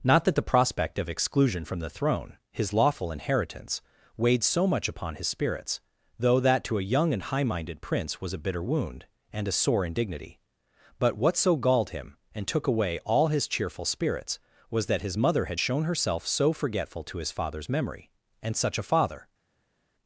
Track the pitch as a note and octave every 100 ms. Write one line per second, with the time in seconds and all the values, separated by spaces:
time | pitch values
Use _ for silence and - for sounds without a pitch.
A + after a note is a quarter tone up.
0 | B2+ D#3 F#3+ C#3+ - B2+ B2+ - D#2+ -
1 | F2 E2 - C#3 C3+ F2+ D#2 F2 D#2+ -
2 | D3 G2+ A1+ - _ - G2+ G#2 C3+ -
3 | E2+ D#2 - C3+ F2 - - - _ _
4 | _ - A#2+ B2 - E3+ F#3+ C3 - -
5 | E2+ D2+ F2+ - C#3 E2 - - _ _
6 | _ - A#2+ B2+ B2+ C3 - G#2+ G2 C3
7 | E3 A2 - C3+ C3+ F2 D#2+ D#2+ - C#3
8 | D#2+ - F#2 F2 D#2+ F2 F#2+ D3+ E2+ C2
9 | - _ _ G#2+ G2+ - - A2+ F2 E2+
10 | A2 D#2+ - - _ _ _ _ _ _
11 | B2 - C#3 - F#3 D#3 B2+ B2+ G#2+ D2+
12 | A1 - _ A2 G2+ D#3 C3+ A2+ G2 E2+
13 | - A#2+ D#3 D3+ - - F#2 - F2 -
14 | D#3 D#2 - - _ _ _ A2+ G#2+ F#2+
15 | G2 F#2 C3 D3 F#2 F2 - C3+ D#3+ E3+
16 | - E2+ - - C#3+ D#3+ C3+ G2+ D2+ E2+
17 | - F#2 D#2 - D#2+ D#2 D#2 C#3+ A2 A#1
18 | - _ _ _ A2+ A2+ A#2 - - D#3+
19 | G#2+ D2 - _ _ _ _ _ _ _